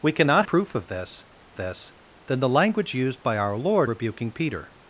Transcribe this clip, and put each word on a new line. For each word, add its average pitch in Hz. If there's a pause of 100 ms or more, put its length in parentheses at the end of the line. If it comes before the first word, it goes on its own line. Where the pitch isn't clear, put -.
We 156
cannot 156
proof 196
of 104
this - (300)
this, - (340)
than 131
the 135
language 190
used 127
by 110
our 101
Lord 165
rebuking 113
Peter. 127 (160)